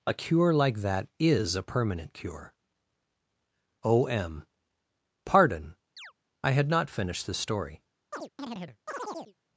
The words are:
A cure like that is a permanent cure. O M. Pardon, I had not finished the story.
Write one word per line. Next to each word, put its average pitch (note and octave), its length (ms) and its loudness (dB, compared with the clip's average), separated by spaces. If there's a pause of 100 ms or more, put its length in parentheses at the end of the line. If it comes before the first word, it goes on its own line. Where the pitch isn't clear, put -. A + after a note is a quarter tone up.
A - 80 0
cure E3+ 360 2
like C#3 260 2
that G2 300 -2 (120)
is C#3+ 360 2
a F#2+ 60 0
permanent F#2 520 -2
cure. D#2+ 420 -12 (1300)
O A#2 240 6
M. F2 400 -6 (800)
Pardon, F2 500 4 (680)
I C3+ 100 0
had C#3+ 160 2
not E3 220 0
finished F2+ 380 -4
the G2 60 -6
story. E2 480 -6 (1800)